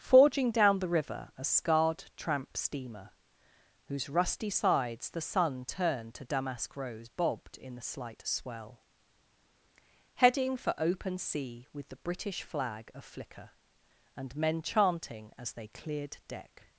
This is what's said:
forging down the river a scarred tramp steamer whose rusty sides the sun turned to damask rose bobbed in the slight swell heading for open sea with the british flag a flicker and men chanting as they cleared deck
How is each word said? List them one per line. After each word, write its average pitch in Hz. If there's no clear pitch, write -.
forging 262
down 208
the 185
river 117
a 131
scarred 160
tramp -
steamer 117
whose 139
rusty 180
sides 135
the 165
sun 143
turned 127
to 131
damask 135
rose 117
bobbed -
in 127
the 120
slight 120
swell 113
heading 262
for -
open 185
sea 123
with 143
the 175
british -
flag 113
a 143
flicker -
and 131
men 160
chanting 160
as 123
they 110
cleared 147
deck -